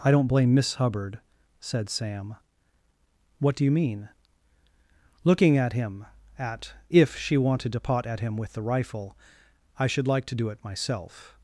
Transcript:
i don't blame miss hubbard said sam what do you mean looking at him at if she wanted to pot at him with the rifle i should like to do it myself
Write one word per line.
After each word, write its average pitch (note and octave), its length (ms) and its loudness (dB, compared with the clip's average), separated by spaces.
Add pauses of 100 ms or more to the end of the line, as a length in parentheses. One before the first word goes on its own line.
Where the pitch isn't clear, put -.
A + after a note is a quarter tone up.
i C3+ 80 4
don't C#3+ 160 4
blame B2+ 280 4
miss C3 200 2
hubbard G#2 460 -4 (400)
said G#2+ 300 -6
sam G#2 460 -8 (1000)
what C#3 180 0
do C#3+ 80 0
you C#3 60 2
mean A#2 380 -2 (1160)
looking E3 340 6
at B2 160 0
him G#2+ 320 -6 (320)
at A2+ 340 -10 (160)
if E3 300 6
she - 180 -2
wanted B2+ 380 0
to A#2+ 60 -4
pot B2 260 -2
at A#2 140 -6
him A2 180 -4
with A2 160 -8
the A2 80 -8
rifle A2+ 540 -4 (640)
i C3 80 0
should C3 220 -2
like C3+ 180 0
to - 80 -8
do A2+ 140 -2
it G#2 160 -12
myself G2 800 -8